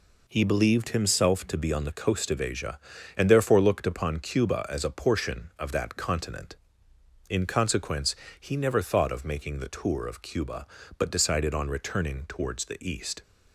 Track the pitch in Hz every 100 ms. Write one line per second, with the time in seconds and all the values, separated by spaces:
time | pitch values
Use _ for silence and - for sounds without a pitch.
0 | _ _ _ 110 104 104 107 117 - 117
1 | 101 - 90 95 - 80 80 76 73 -
2 | - 110 - 69 64 60 55 - - -
3 | - - 95 110 - 104 101 98 - -
4 | 82 78 - 135 110 82 - 73 78 -
5 | 131 107 - 58 60 - 71 69 58 -
6 | - 85 - - - - _ _ _ -
7 | - - - 95 92 120 113 104 - 76
8 | 69 - - - - 143 135 123 92 101
9 | 73 64 76 73 76 69 64 - 101 67
10 | 60 - - 85 69 65 - - - -
11 | - 90 - 78 76 76 71 69 - 101
12 | 78 67 69 - 67 60 - - 90 69
13 | - - _ _ _